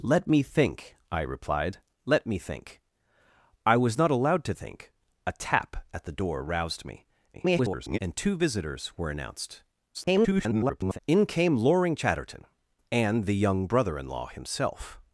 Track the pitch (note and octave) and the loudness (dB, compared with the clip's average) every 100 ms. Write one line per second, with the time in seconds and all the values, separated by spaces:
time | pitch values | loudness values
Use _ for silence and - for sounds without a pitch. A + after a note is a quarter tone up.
0 | A2+ E3+ - D3+ C3+ - A#2+ - - _ | 2 2 4 2 4 2 2 0 -16 _
1 | _ E2+ C2+ C2+ - D2 D#2 G2 _ _ | _ -4 -4 -6 -2 0 0 -4 _ _
2 | - D3+ - G2+ - C#2+ - - _ _ | 0 0 0 -6 -6 -10 -12 -20 _ _
3 | _ _ _ _ _ _ A2 A#2+ B2 A2+ | _ _ _ _ _ _ 4 4 4 4
4 | E3 B2+ C#3 F3 B2+ F#2 - - - _ | 2 4 2 0 -2 -6 -8 -14 -20 _
5 | _ _ - - - B2 - - - F2+ | _ _ -8 -8 -2 -2 -2 -10 -8 -10
6 | - D2+ F#2+ C#2+ C#2+ E2+ E2+ - C#2 - | -8 -4 -2 -2 -2 -2 -2 -6 -12 -16
7 | _ _ _ - F3+ F3 A#2 D#2 - G#2 | _ _ _ -2 0 2 2 -2 -4 -4
8 | F#2 - G#3 F#3 E3 G#2+ D#2 C2 - - | -4 -2 -2 0 0 0 -4 -6 -10 -6
9 | D#2+ D2 A#1+ - - - _ _ _ - | -4 -4 -8 -10 -14 -14 _ _ _ -6
10 | - F#3+ A3 G3 - A2 A#2+ - F#2+ - | 0 2 4 2 0 0 0 -2 -4 -4
11 | - F3+ G#3 E3 F3 C3 B2 F3+ F3 D3+ | 2 2 4 2 2 4 4 4 2 0
12 | A#2 D2+ B1+ - - _ _ _ _ A#2+ | -2 -2 -6 -16 -20 _ _ _ _ 0
13 | G#2+ A2+ G2 G2+ G2+ F#2+ F#2 A#2+ G2+ D2 | 2 2 0 2 2 2 2 2 0 -4
14 | C2 B1+ B1 - - - C3 - - - | -6 -8 -8 -12 -10 -4 -4 -4 -16 -18
15 | - | -20